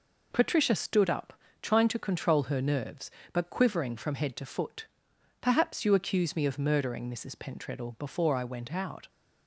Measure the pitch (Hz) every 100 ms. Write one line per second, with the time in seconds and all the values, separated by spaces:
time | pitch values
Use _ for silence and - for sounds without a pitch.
0 | _ _ _ - 240 330 - 214 - 214
1 | 185 127 - - _ _ - 220 226 -
2 | - 180 - 156 131 139 135 143 104 87
3 | - - - 175 170 - 247 180 127 117
4 | - 139 147 - 135 - - - - _
5 | _ _ _ _ 247 247 320 - 208 196
6 | - 185 170 - 143 143 143 147 131 123
7 | 120 123 131 - - 127 - 123 120 117
8 | 143 - 165 131 123 123 120 175 185 -
9 | - _ _ _